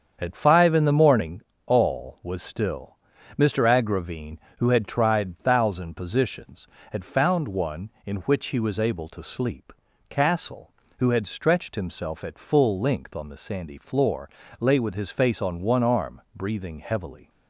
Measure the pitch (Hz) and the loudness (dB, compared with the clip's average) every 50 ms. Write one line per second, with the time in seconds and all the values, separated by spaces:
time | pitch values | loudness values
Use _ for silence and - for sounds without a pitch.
0 | _ _ _ - 87 87 - - - 147 160 175 175 170 160 160 151 147 143 147 | _ _ _ -8 -8 -8 -8 0 4 6 6 6 6 6 4 4 4 4 6 6
1 | 160 151 131 110 87 80 - 104 - _ _ _ _ - 123 123 101 80 65 64 | 6 6 6 4 2 -2 -8 -12 -16 _ _ _ _ 2 4 4 4 4 0 -4
2 | 62 65 - _ - 90 92 90 - - - - 110 92 78 67 - - _ _ | -10 -14 -16 _ -6 -6 -6 -6 -8 -10 -4 -4 -2 -2 -2 -6 -10 -16 _ _
3 | _ _ _ _ - - - - 147 147 - - 117 113 123 127 117 104 101 95 | _ _ _ _ -20 -14 0 0 0 2 2 2 4 4 4 4 2 0 -2 -2
4 | 85 85 85 78 76 76 78 - _ _ _ _ 120 123 123 117 104 - - 120 | -2 -4 -8 -10 -10 -12 -14 -16 _ _ _ _ 0 2 2 2 0 -2 0 2
5 | 113 110 110 107 104 95 85 _ _ 135 123 123 113 107 92 90 90 85 82 - | 2 2 2 2 0 -4 -8 _ _ 2 2 4 2 0 -2 -4 -8 -10 -8 -8
6 | 92 87 95 127 131 - - - - - 78 - - _ _ - - - - 101 | -8 -2 0 0 0 0 -4 -14 -16 -20 -20 -20 -20 _ _ -20 -16 -8 -8 -8
7 | 92 - - 135 139 170 185 196 151 107 95 95 85 78 76 80 98 107 _ _ | -8 -2 0 0 2 2 0 -2 -2 -4 -2 -2 -2 -2 -4 -8 -10 -12 _ _
8 | _ 98 101 98 - - 143 139 - - - 123 110 110 95 98 110 117 107 85 | _ -6 -6 -4 0 0 0 0 0 -4 -4 -2 -2 -2 0 0 -2 -2 -2 -4
9 | 78 78 - - 82 - - - 127 120 - - _ - - _ _ _ _ _ | -8 -10 -12 -14 -14 -12 -6 -4 -4 -4 -4 -8 _ -20 -20 _ _ _ _ _
10 | _ _ - - 139 160 180 165 - - - 95 - _ _ _ _ _ _ _ | _ _ -2 0 0 0 0 -2 -6 -12 -16 -16 -18 _ _ _ _ _ _ _
11 | 127 123 120 117 107 - - - - 156 175 175 - - - 107 92 87 - - | 0 2 2 0 -2 -4 -10 -2 2 2 2 2 -2 -6 -6 -6 -6 -6 -6 -8
12 | 90 78 80 - - 85 - - - - 151 147 135 113 98 92 104 143 131 67 | -8 -8 -6 -6 -8 -12 -12 -14 -4 2 4 4 4 4 2 0 0 -2 -2 -2
13 | 65 - - 92 78 73 69 - - - 104 92 90 76 71 71 _ - - 135 | -6 -10 -10 -10 -10 -8 -12 -14 -8 -8 -8 -6 -6 -10 -12 -16 _ -4 0 2
14 | 139 113 80 65 69 - _ - - - - _ 113 127 143 135 117 107 87 101 | 2 2 0 -2 -8 -16 _ -20 -20 -20 -10 _ 2 2 2 2 0 -2 -4 -6
15 | 101 - - - 131 127 110 - 107 92 87 85 90 107 123 127 120 120 123 107 | -8 -6 -2 0 0 0 0 0 -2 -4 -4 -2 0 0 2 2 2 2 2 0
16 | 78 62 62 - _ _ _ - 95 101 110 101 92 87 80 76 - - 113 104 | -2 -4 -10 -18 _ _ _ -8 -4 -4 -4 -4 -6 -8 -10 -12 -6 -4 -4 -4
17 | 90 71 65 73 - _ _ _ _ | -4 -8 -14 -16 -20 _ _ _ _